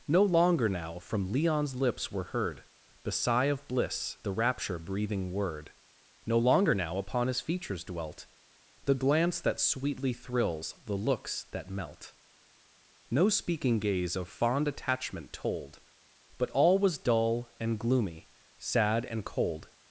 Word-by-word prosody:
No 175 +7 +6
longer 170 - +5
now 85 -4 -4
from 95 +1 -3
Leon's 150 0 +1
lips 125 -2 0
were - - -4
heard - - -3 0.4
The - - -3
sigh 125 +2 +3
of 145 0 -1
bliss 125 -2 -1
the 100 - -2
rapture 110 -4 0
breathing 95 +1 -3
word; 85 -6 -4 0.5
No 115 0 +3
longer 130 +10 +5
now 90 -2 -2
upon 115 +6 -1
his 130 -1 0
features 155 - -4
dwelt 85 -4 -8 0.6
The 140 - +4
glance 155 +6 +3
that - - 0
sweetly 130 +3 +1
thrills 120 -10 -2
the 105 -3 -2
looks 115 +4 -1
that - - -9
melt; 95 -6 -8 1.0
No 165 - +5
speaking 160 - +2
gaze 95 -5 0
of 90 -2 -4
fond 125 +9 +1
attachment 130 -3 -3
told, - - -5 0.6
But - - +1
all 185 +3 +5
was 195 -6 +3
dull 115 -1 +1
and 115 0 -1
gloomy, 110 -8 -1 0.3
sad 115 0 +2
and 115 -3 -5
cold. 80 -4 -3
115 Hz, 145 wpm, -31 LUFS, 95-140 Hz, 1.0 s, No